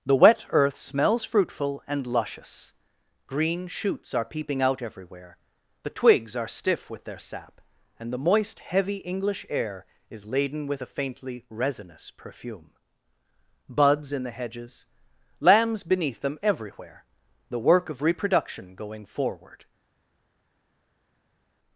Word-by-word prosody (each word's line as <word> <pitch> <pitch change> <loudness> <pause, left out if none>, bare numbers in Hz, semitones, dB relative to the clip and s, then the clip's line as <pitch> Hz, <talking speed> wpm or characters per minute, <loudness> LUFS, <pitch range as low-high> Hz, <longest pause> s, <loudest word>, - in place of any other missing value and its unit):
The 135 +1 +4
wet 225 - +8
earth 140 -1 +3
smells 215 - +2
fruitful 145 -9 0
and 140 -3 -3
luscious. 120 -3 -2 0.5
Green 165 +6 -1
shoots 200 +3 -3
are 115 - +1
peeping 145 +3 -5
out 130 0 +2
everywhere. 90 -5 -12 0.5
The - - -5
twigs 115 0 +5
are 115 -2 -3
stiff - - 0
with - - -11
their - - -10
sap; - - -7 0.4
and 115 +1 -7
the 125 +3 -5
moist, 210 +4 +3
heavy 195 +2 0
English 195 +2 -3
air 100 -9 -4 0.2
is 105 -2 -7
laden 140 +5 -1
with 140 -1 -4
a 130 - -6
faintly 130 -2 -7
resinous 110 - -4
perfume. 100 -10 -13 1.0
Buds 145 +2 +3
in 135 -3 -2
the 125 - -5
hedges, 120 0 -8 0.6
lambs 215 +5 +6
beneath 165 - -1
them 140 +2 -3
everywhere 195 - -3 0.5
the 120 - -4
work 175 +9 +5
of 145 -3 -8
reproduction 165 - 0
going 105 +2 -10
forward! - - -6
140 Hz, 130 wpm, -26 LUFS, 115-170 Hz, 1.0 s, wet